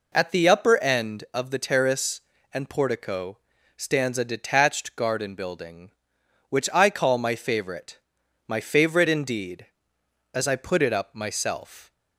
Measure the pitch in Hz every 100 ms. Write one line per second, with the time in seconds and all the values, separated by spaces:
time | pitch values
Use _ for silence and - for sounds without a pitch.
0 | _ 147 170 185 170 208 226 226 139 127
1 | 110 107 - 123 131 131 - 135 131 131
2 | - - _ _ _ 135 139 - 135 117
3 | - 95 92 104 _ _ _ _ - 139
4 | 127 123 120 113 - 139 147 - - -
5 | 117 110 104 95 92 85 85 85 90 _
6 | _ _ _ _ _ 135 - 165 196 -
7 | 139 123 117 117 - 110 92 87 - -
8 | _ _ _ _ - 110 - 147 160 165
9 | 165 156 131 113 92 90 - _ _ _
10 | _ _ _ 127 139 131 - 180 135 104
11 | - 110 107 - 110 82 - - - _
12 | _